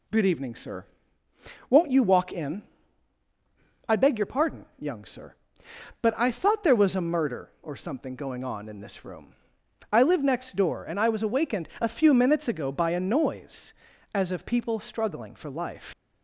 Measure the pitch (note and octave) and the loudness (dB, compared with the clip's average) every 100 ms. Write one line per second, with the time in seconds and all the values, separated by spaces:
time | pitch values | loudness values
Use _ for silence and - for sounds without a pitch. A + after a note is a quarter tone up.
0 | _ A3 G3 C#3 C3+ A2+ B2+ F#2 - _ | _ 2 2 0 -4 -8 -10 -10 -12 _
1 | _ _ _ _ - - - C#4 D#4+ C4 | _ _ _ _ -20 -20 4 4 6 2
2 | G3 F#3 F3 F#3 C#3+ F#3+ - _ _ _ | 4 2 2 -6 -6 -6 -12 _ _ _
3 | _ _ _ _ _ _ _ _ - G#3+ | _ _ _ _ _ _ _ _ -2 4
4 | C4+ A3 G3+ B3+ D#4+ G#2+ - _ D3 A2 | 4 2 -2 0 -2 -2 -16 _ -8 -8
5 | G#2 E2 D2 _ _ _ - - - - | -12 -16 -16 _ _ _ -20 -20 -20 0
6 | A3+ - B3 A#3+ G4 G#4+ E4+ A#3 G3 F#3 | 0 2 -2 2 2 2 4 4 4 2
7 | E3+ E3+ D3+ A#2 - _ - C3+ F3+ C3+ | -2 0 -2 -4 -12 _ -12 -10 -8 -8
8 | C3+ B2+ C#3 B2+ B2+ G#2+ G#2+ G#2 G#2 - | -10 -8 -8 -6 -6 -8 -10 -12 -12 -14
9 | - E2+ D2 _ _ _ _ _ - A3 | -14 -14 -16 _ _ _ _ _ 2 4
10 | C#4 F4 C4+ B3+ - F3+ F3+ A2+ F2+ F#3+ | 4 4 2 0 -2 0 0 0 -6 0
11 | A3+ A3 G#3+ B3 E4 F#3+ D#3+ - A3 - | 0 0 -2 0 -2 -4 -6 -4 -6 4
12 | D#4 B3+ B3+ D4+ - D#3+ C#3 C#3+ E3 F3 | 6 6 6 4 0 -2 -4 0 0 0
13 | F#3 B3+ D4 G#2 D2+ - - _ - _ | 0 2 2 -2 -12 -16 -16 _ -20 _
14 | _ G3+ F3+ F3+ - A#3+ A#3 A3 - - | _ -2 -2 -4 -2 -2 0 -4 -4 -4
15 | A3 C#3+ G#2+ G#2 D3+ C3+ D#3 D#2+ - - | -4 -4 -12 -10 -10 -6 -6 -8 -14 -16
16 | _ _ | _ _